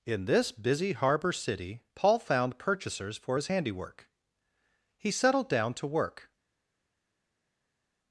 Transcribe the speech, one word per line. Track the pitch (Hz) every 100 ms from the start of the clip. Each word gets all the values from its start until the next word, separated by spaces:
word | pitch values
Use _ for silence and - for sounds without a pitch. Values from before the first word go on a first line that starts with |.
In | - 107
this | 92 202 247
busy | - 113 143 196
harbour | 143 135 151 180
city | 165 - 95 90 113 _
Paul | - 196 226
found | - 131 127 -
purchasers | - 190 - - 98 110
for | -
his | 131
handiwork. | 143 190 135 92 90 - - _ _ _ _ _ _ _ _ _
He | 208
settled | - 254 269 -
down | 127 110
to | 123 143
work. | 156 95 - - _ _ _ _ _ _ _ _ _ _ _ _ _ _ _ _ _ _